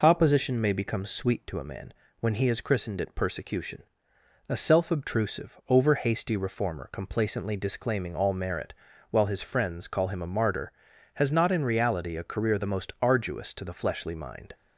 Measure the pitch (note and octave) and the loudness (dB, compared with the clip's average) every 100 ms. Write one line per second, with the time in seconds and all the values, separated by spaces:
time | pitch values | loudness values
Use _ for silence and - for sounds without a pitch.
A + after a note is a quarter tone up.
0 | D#3+ F3 D#3 C#3+ - B2 G#2+ G2 G2 G2+ | 6 6 6 4 2 0 2 2 -2 -4
1 | G2 - A#2+ A#2+ - F2+ C#2 B1+ - - | -4 -2 0 0 -4 -8 -6 -10 -12 -18
2 | _ _ A#2 G#2+ B2+ A2+ - C3 - F#2+ | _ _ -2 0 0 0 0 0 0 -4
3 | E2+ - F#2+ - - G2 - - - _ | -4 -2 -2 -2 -6 -6 -6 -12 -16 _
4 | _ _ _ _ - A#2 - D#3+ - D3+ | _ _ _ _ -4 -2 4 4 4 -4
5 | - A#2 G#2+ - - - - C3 C#3+ D3 | 0 0 0 -4 -12 -18 4 4 6 2
6 | B2 A2 - G#2 F#2+ - F#2+ D#2 B1+ - | 2 -2 -2 -2 -2 -2 -4 -4 -10 -8
7 | F#2+ - G#2+ - F#2 G#2 G2 - B2 G#2+ | -4 -2 -2 -2 -4 -2 -4 -4 -4 -2
8 | F2+ E2+ G2 F#2+ F#2 E2 - - - - | -4 0 0 2 -2 -4 -6 -14 -20 -20
9 | _ A2+ G#2 G2+ - C3 G2 E2+ - - | _ 2 2 0 -2 -2 -2 -4 -6 -2
10 | F#2+ F#2+ F2 G2 A2+ F2 D2+ _ _ _ | -2 -2 -4 0 0 0 -6 _ _ _
11 | _ - C#3 D#3+ F3 F3+ C3 A2+ A#2+ F#2+ | _ -2 0 2 2 2 0 2 2 0
12 | E2+ E2 F2 - A2 G#2 G2 F#2+ - - | -4 -6 -6 -2 2 2 0 -2 -4 0
13 | B2 B2+ - B1 - - F2+ - G2+ E2+ | 4 4 2 -8 -10 -10 -10 -2 -2 -2
14 | E2 E2 C2+ - - - _ | -6 -6 -8 -12 -16 -20 _